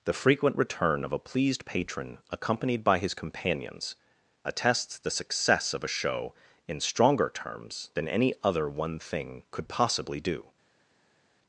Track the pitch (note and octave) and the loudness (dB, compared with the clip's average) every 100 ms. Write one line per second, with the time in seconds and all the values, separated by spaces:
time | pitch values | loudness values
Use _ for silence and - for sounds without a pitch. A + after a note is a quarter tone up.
0 | - - C3 C#3 C#3+ C#3 C3 - E2+ D2 | -2 4 4 6 4 2 -2 2 2 2
1 | C#2 C#2+ - C3 C3+ B2+ - F#2 F2+ - | 0 -4 -2 0 0 0 -2 -4 -2 -6
2 | B1+ A#1 _ - - A2 C3 A#2+ G#2+ F#2 | -8 -12 _ -6 -2 0 0 2 2 2
3 | F2+ - D#2+ - F#2 D2+ A#1 G1+ - - | 0 -4 -8 -2 0 0 -4 -10 -12 -12
4 | _ _ _ _ - - A#2+ B2 - - | _ _ _ _ -6 0 2 2 -2 -6
5 | E2+ - - - - G2 - C#2 C2+ - | -4 -4 -4 -2 4 4 2 -4 -4 -2
6 | C#2+ B1 B1+ _ - _ - D2+ - - | -2 -2 -6 _ -20 _ -10 -4 -2 4
7 | B2 C3+ C#2 - - A1+ A1 - - - | 6 6 2 -2 -10 -10 -12 -12 -6 -4
8 | D#2 G2+ B2+ - G#2 E2+ D2 C#2+ D#2+ D#2+ | 0 2 2 2 2 2 0 -2 -4 -4
9 | - E2 B1+ B1+ _ - D#2+ - A#2 - | -6 -6 -6 -12 _ -10 -6 0 0 0
10 | - C#2+ F#2 C#2 - _ _ _ _ _ | -4 -4 -2 -4 -8 _ _ _ _ _
11 | _ _ _ _ | _ _ _ _